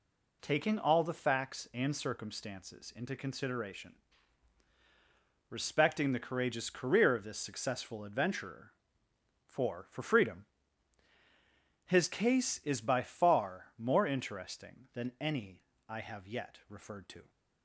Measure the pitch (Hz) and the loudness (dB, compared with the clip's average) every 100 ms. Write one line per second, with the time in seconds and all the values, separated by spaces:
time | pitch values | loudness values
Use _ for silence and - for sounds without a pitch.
0 | _ _ _ _ - 143 214 214 147 165 | _ _ _ _ -2 0 2 0 4 4
1 | 160 151 147 131 131 - - 120 135 147 | 4 0 2 2 0 -10 -10 -2 -2 0
2 | 135 117 107 - 107 95 - - - - | -2 -4 -6 -8 -10 -10 -14 -16 -16 -12
3 | 120 135 135 131 135 123 101 92 90 - | -8 -4 -6 -4 -4 -2 -6 -8 -16 -20
4 | _ _ _ _ _ _ _ _ _ _ | _ _ _ _ _ _ _ _ _ _
5 | _ _ _ _ _ 113 - - 156 - | _ _ _ _ _ -8 -2 4 4 6
6 | 143 123 - 127 127 117 - - 127 190 | 0 0 -2 -2 0 -2 -8 -6 2 6
7 | 180 117 104 101 - - 135 123 - 110 | 6 4 -4 -10 -10 -6 -4 -4 -8 -10
8 | 104 104 170 202 95 - 110 _ _ _ | -6 0 0 -2 -8 -14 -20 _ _ _
9 | _ _ _ _ _ - 120 87 - - | _ _ _ _ _ -2 -2 -2 -12 -12
10 | - 226 131 90 - _ _ _ _ _ | 4 6 6 -2 -16 _ _ _ _ _
11 | _ _ _ _ _ _ _ _ - 180 | _ _ _ _ _ _ _ _ 2 2
12 | 165 - 220 254 240 - 147 127 110 127 | 2 0 2 2 0 -4 -2 -2 2 0
13 | 117 - 175 143 98 92 - - 117 160 | 0 4 6 6 4 -8 -18 -8 2 2
14 | 185 135 - 101 90 - 90 - - 120 | 4 -2 -4 -8 -8 -12 -14 -18 -12 -6
15 | 123 - 151 147 98 92 _ _ - 110 | -6 -4 -4 -4 -6 -16 _ _ -10 -10
16 | 107 107 95 117 - - _ 104 - 101 | -8 -12 -8 -8 -8 -16 _ -18 -12 -14
17 | 90 87 - _ _ _ | -14 -18 -20 _ _ _